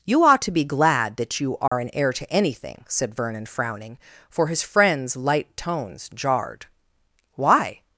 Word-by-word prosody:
"You 270 - +3
ought 280 -4 +8
to 210 - -2
be 160 -3 +1
glad 140 -6 +2
that 120 +3 -4
you 135 -2 -3
are 125 -3 -1
an 120 - -7
heir 140 -3 0
to 140 - -9
anything," 155 - -2
said 125 -5 -1
Vernon 115 -2 -6
frowning, 115 +1 -7 0.3
for 165 -2 0
his 165 -1 0
friend's 155 -12 +3
light 145 +3 -2
tones 155 - -7
jarred. - - -3 0.7
"Why?" - - +3
140 Hz, 165 wpm, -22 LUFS, 120-165 Hz, 0.7 s, ought